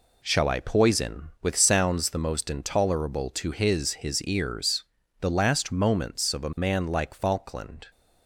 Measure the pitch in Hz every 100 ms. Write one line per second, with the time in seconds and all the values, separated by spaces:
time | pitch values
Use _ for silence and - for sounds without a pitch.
0 | _ _ - - 73 64 - 107 113 104
1 | 58 55 78 - 90 - - 98 92 87
2 | 80 85 80 78 - 71 - 104 98 82
3 | 76 69 65 - 80 71 107 87 69 -
4 | 76 69 - 98 65 57 - - - _
5 | _ _ 92 87 107 143 - 92 104 101
6 | 64 - - 69 73 80 92 95 85 82
7 | 76 - 95 95 - 60 52 - - _
8 | _ _